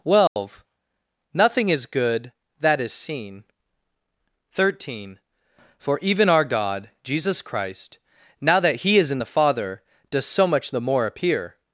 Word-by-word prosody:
Twelve 160 - +2 0.7
Nothing 230 +3 +3
is 150 -7 +1
good, 120 -2 -2 0.3
that 150 -2 +3
is 115 - -4
seen. 105 -10 -6 1.1
Thirteen 120 - -3 0.6
For 140 0 -2
even 200 +2 +3
our 160 -3 +6
God, 100 -5 -3
Jesus 160 +8 0
Christ, 95 -1 -7 0.4
now 165 +6 +4
that 175 -5 +2
he 200 +3 +3
is 170 -8 +4
in 135 - -3
the 120 - -4
Father, 125 -10 0 0.3
does 135 -2 -1
so 195 -1 +4
much 145 -7 0
the 125 - -2
more 130 0 0
appear. 110 - -3
140 Hz, 140 wpm, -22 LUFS, 115-180 Hz, 1.1 s, our